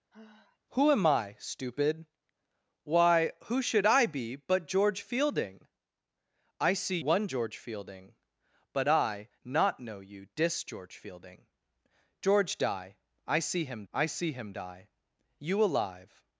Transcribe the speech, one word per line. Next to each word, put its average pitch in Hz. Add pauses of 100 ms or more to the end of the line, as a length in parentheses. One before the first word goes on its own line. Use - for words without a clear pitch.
(720)
"Who 294
am 202
I? 110
stupid. 147 (760)
Why, 170 (140)
who 254
should 214
I 247
be 131
but 180
George 202
Fielding?" 185 (920)
"I 165
see 185
one 170
George 120
Fielding, 101 (560)
but 135
I 113 (160)
not 156
know 113
you 98
dis 165
George 95
Fielding. 90 (760)
George 196
die. 98 (300)
I 151
see 165
him 113
I 143
see 160
him 107
die. 92 (480)
You 185
alive. 101 (160)